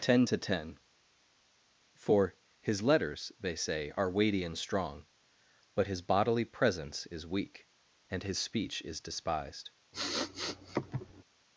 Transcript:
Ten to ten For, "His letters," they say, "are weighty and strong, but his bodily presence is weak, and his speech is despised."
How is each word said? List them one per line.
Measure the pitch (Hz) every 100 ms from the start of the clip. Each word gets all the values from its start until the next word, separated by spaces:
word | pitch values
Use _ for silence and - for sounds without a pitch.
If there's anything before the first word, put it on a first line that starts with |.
Ten | - 123
to | 120 110
ten | - 90 80 - _ _ _ _ _ _ _ _ _ _ _
For, | _ - 104 92 - _ _
"His | - 101
letters," | 113 151 82 69 - -
they | 95 80
say, | - 78 73 98
"are | 95
weighty | 92 107 98
and | 87 82
strong, | - 101 82 71 - _ _ _ _ _ _
but | - 92
his | 92
bodily | - 98 113 117
presence | 110 - 123 85 71 - -
is | 82 82
weak, | 95 - - _ _ _ _ _
and | 92
his | 98 90
speech | - 117 90 -
is | - 78
despised." | - - - 78 69 - - _ _ - - - 330 - - - - - - - - - - _ _